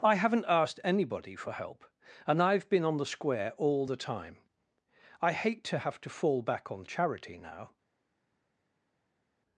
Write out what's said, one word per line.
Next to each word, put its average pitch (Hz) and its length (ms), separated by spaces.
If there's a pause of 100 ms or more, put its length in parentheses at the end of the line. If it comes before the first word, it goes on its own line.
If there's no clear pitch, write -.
I 214 120
haven't 214 300
asked 165 380
anybody 117 520
for - 180
help, 98 320 (400)
and 156 160
I've 190 280
been 185 140
on 160 140
the 143 80
square 117 520
all 143 280
the 131 140
time. 92 400 (840)
I 170 120
hate 226 320
to 151 140
have 143 220
to - 80
fall 139 320
back 117 300
on 95 140
charity 139 520
now." 82 340 (1900)